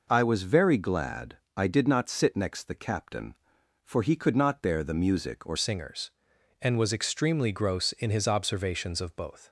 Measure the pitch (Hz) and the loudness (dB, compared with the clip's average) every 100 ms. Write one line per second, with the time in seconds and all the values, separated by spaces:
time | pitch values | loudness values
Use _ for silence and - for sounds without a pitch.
0 | _ 120 117 110 92 151 190 123 87 90 | _ 2 4 2 4 4 6 4 2 0
1 | 65 58 60 - _ - 98 143 131 127 | -2 -6 -12 -18 _ -2 2 4 4 2
2 | - - 160 - 92 - - - - 90 | 0 0 0 0 -4 -6 -12 -10 -6 -6
3 | - 57 55 - _ _ _ _ - 127 | -6 -12 -12 -16 _ _ _ _ -4 -2
4 | 110 160 165 123 143 - 92 80 73 80 | 0 0 2 2 2 0 -2 -2 -2 0
5 | 92 92 64 57 - 98 - 98 69 - | 2 0 -2 -10 -6 -4 -4 -6 -10 -12
6 | - _ _ _ _ _ 127 120 110 107 | -14 _ _ _ _ _ -2 2 0 0
7 | - - 156 160 120 95 104 92 - - | -4 -2 0 2 0 0 -2 0 -4 -4
8 | 117 107 104 104 - 98 95 87 92 85 | -2 0 0 0 -2 -2 -2 -4 -6 -6
9 | 90 - 80 - - | -6 -8 -10 -12 -20